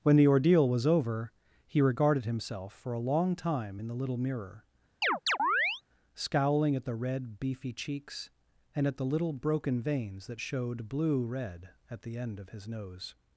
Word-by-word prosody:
When 150 Hz, -1 st, +8 dB
the 145 Hz, -1 st, +10 dB
ordeal 145 Hz, +2 st, +7 dB
was 125 Hz, +2 st, +1 dB
over 115 Hz, -8 st, +2 dB, 0.4 s
he 150 Hz, -, +1 dB
regarded 140 Hz, 0 st, +4 dB
himself 110 Hz, -4 st, -5 dB
for 125 Hz, +5 st, -9 dB
a 120 Hz, +1 st, -3 dB
long 170 Hz, +6 st, +2 dB
time 130 Hz, -, -4 dB
in 110 Hz, -, -7 dB
the 120 Hz, -, -6 dB
little 130 Hz, 0 st, -3 dB
mirror, 115 Hz, -5 st, -5 dB, 1.5 s
scowling 145 Hz, 0 st, +2 dB
at 130 Hz, -, -5 dB
the 125 Hz, -, -4 dB
red, 125 Hz, -2 st, -5 dB
beefy 130 Hz, -1 st, -4 dB
cheeks, 140 Hz, +4 st, -7 dB, 0.4 s
and 140 Hz, -1 st, 0 dB
at 140 Hz, -1 st, -2 dB
the 130 Hz, -, -2 dB
little 160 Hz, +3 st, 0 dB
broken 145 Hz, -2 st, -1 dB
veins 115 Hz, -9 st, -4 dB
that 120 Hz, -1 st, -8 dB
showed 120 Hz, -5 st, -4 dB
blue 140 Hz, -3 st, 0 dB
red 105 Hz, -8 st, -7 dB, 0.2 s
at 120 Hz, -, -11 dB
the 115 Hz, 0 st, -9 dB
end 115 Hz, -5 st, -6 dB
of 95 Hz, -2 st, -14 dB
his 110 Hz, -1 st, -13 dB
nose. 95 Hz, -, -10 dB
125 Hz, 170 wpm, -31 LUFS, 115-145 Hz, 1.5 s, the